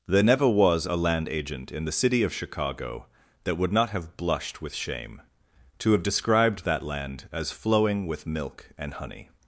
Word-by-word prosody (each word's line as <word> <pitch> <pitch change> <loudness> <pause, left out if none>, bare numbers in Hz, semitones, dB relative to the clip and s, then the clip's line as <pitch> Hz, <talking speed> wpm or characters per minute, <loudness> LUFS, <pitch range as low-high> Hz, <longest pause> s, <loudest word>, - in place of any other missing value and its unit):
There 100 +2 +5
never 130 +5 +6
was 100 -7 +5
a 90 - -1
land 85 -2 0
agent 75 -4 -5
in 80 +1 -5
the 80 - -3
city 125 +7 +3
of - - 0
Chicago - - -6 0.4
that 90 -2 -1
would 90 +1 0
not 115 +2 +4
have 85 -1 -7
blushed 85 -1 -3
with - - -8
shame - - -6 0.6
to 110 - +3
have 105 - +4
described 110 0 +3
that 80 -4 0
land 70 -3 -7
as - - -4
flowing 105 -3 +1
with 80 0 -6
milk 80 -3 -6
and 75 -1 -8
honey. - - -11
90 Hz, 185 wpm, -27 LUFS, 80-110 Hz, 0.6 s, never